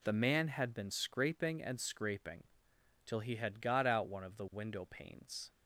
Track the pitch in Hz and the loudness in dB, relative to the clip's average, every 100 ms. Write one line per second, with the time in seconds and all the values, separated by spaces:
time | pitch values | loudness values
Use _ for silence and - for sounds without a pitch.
0 | - 107 123 156 160 143 123 113 101 - | 2 4 4 4 2 0 -2 -2 -4 -2
1 | - - 143 165 160 160 - 123 - - | -2 2 0 2 -2 0 -4 -4 -4 -2
2 | 107 101 - 85 - _ _ _ _ _ | 0 0 -4 -10 -16 _ _ _ _ _
3 | - 113 117 113 110 107 120 127 127 113 | -2 -2 0 -2 -2 0 2 4 6 4
4 | 92 98 95 104 98 101 107 104 92 - | 2 -4 -8 -6 -6 -4 -4 -4 -6 -10
5 | - - - - - _ | -14 -14 -10 -8 -10 _